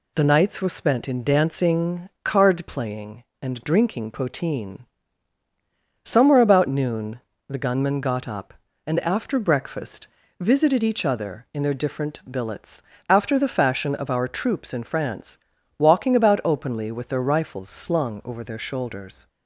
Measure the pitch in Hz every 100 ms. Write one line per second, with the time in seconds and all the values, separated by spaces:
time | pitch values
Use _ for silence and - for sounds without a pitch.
0 | _ - 147 147 196 - 185 - 156 127
1 | 123 127 120 143 160 - 175 165 170 175
2 | 180 _ - 202 196 170 - - 113 107
3 | 104 107 _ _ 131 120 - 175 233 -
4 | 110 - 127 - 170 139 98 98 - _
5 | _ _ _ _ _ _ _ _ _ _
6 | - 233 285 262 220 190 - 139 127 110
7 | 107 120 _ _ - 135 127 127 139 143
8 | 131 127 123 104 - - _ _ - 160
9 | - 240 - 262 180 143 - - - -
10 | - _ _ _ 180 277 294 262 220 220
11 | 151 120 104 101 - 147 143 139 147 -
12 | 151 - - 127 113 104 - - _ _
13 | - 196 - 277 262 - 135 127 147 139
14 | 139 123 127 - 254 202 - 123 117 160
15 | 143 104 - - _ _ _ _ 151 180
16 | 262 254 208 202 170 147 135 113 110 113
17 | 120 131 127 156 160 98 92 - - 170
18 | 127 104 - 117 113 110 - 135 123 98
19 | 95 - - _